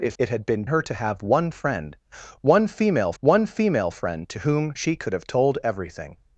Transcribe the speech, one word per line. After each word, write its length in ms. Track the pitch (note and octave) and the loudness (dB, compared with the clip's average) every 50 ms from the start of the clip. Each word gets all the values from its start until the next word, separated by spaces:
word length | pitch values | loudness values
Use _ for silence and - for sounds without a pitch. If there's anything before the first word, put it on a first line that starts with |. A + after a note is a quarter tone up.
If 160 | - A#2+ - - | -4 -4 -2 -2
it 100 | B2+ - | -2 -2
had 160 | A#2+ A2 G#2 | -2 -4 -2
been 200 | - A2+ G#2+ G#2+ | -2 -2 -2 -2
her 140 | B2 D3+ D#3+ | -2 -2 -2
to 160 | D#3 - A#2 | -2 -4 -8
have 260 | G2 A#2 G#2+ G#2 - | -4 -4 -4 -4 -4
one 300 | G#2+ G2+ B2+ D#3 E3+ E3 | 0 2 2 2 2 -2
friend, 440 | - - - C#3+ B2 F2 D2+ D2+ - _ _ _ - - - - - _ | -6 -4 -4 -4 -2 -4 -6 -10 -14 _ _ _ -20 -20 -20 -20 -20 _
one 260 | - C3 E3 G#3 A3 | 4 6 6 6 6
female 460 | G#3 - - A3 G#3+ F3+ A#2+ G2 F2 E2+ - | 2 0 0 2 4 4 4 2 0 -2 2
one 260 | - C#3+ F3+ G#3+ A3 | 4 4 6 6 2
female 460 | G#3 - - G#3+ G#3 D#3+ A2 F#2+ E2+ | 0 0 0 0 2 2 2 0 0
friend 380 | - - - F2+ E2+ D#2+ E2+ - | -4 -4 -4 -4 -4 -4 -8 -10
to 100 | - E2 | -10 -4
whom 340 | - D3 D3 D3+ D3+ D#3 C#3+ | -2 0 0 0 -2 -4 -6
she 220 | - - E3 E3 | -4 -2 -4 -2
could 160 | - - - | -2 -4 -4
have 160 | F#2+ F2+ - | -4 -4 -6
told 320 | - - B2+ C3 C#3 C3+ - | -2 0 2 2 2 2 0
everything! 540 | - A#2 G#2+ G2 F2+ D#2+ - - D#2 D2 F2+ _ _ _ _ | -2 -4 -4 -4 -8 -10 -10 -12 -14 -14 -16 _ _ _ _